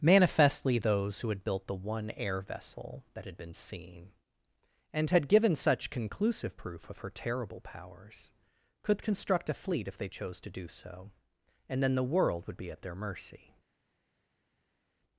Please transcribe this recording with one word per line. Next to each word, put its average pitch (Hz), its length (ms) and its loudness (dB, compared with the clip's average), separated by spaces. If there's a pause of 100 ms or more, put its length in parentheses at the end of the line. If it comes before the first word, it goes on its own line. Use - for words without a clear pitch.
Manifestly 147 760 6
those 104 420 2
who 113 100 0
had 101 140 -2
built 95 240 -2
the 101 80 -2
one 107 360 -4
air 95 300 -4
vessel - 640 -6 (120)
that 101 100 -10
had 90 120 -10
been 85 160 -10
seen, 87 600 -2 (800)
and 156 160 0
had 165 180 4
given 202 280 6
such - 340 4
conclusive 123 720 -2
proof - 340 -12
of 101 80 -12
her 98 120 -8
terrible 113 500 -6
powers, 90 720 -16 (500)
could 208 200 2
construct - 460 0
a 147 60 -2
fleet 139 320 -2
if 98 100 -8
they 101 120 -4
chose 92 320 -6
to 98 100 -10
do 92 160 -8
so, 92 460 -10 (560)
and 131 120 -2
then 131 140 2
the 131 80 2
world 127 460 2
would 95 80 -8
be 90 160 -8
at 78 100 -12
their 87 140 -8
mercy. - 580 -8 (1600)